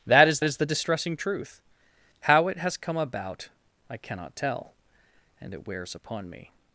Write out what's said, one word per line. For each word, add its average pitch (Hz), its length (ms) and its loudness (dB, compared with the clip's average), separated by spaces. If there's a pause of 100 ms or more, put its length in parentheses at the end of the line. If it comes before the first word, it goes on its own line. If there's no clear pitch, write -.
That 135 220 10
is 156 160 0
is 151 140 -2
the 151 80 2
distressing 160 500 -2
truth; - 440 -6 (640)
how 160 260 6
it 180 100 -6
has 170 200 -4
come 165 200 -6
about 104 520 -6 (400)
I 120 80 -10
cannot 90 380 -12
tell, - 380 -4 (680)
and 92 140 -12
it 76 140 -12
wears 92 280 -8
upon 98 360 -10
me. - 220 -18 (220)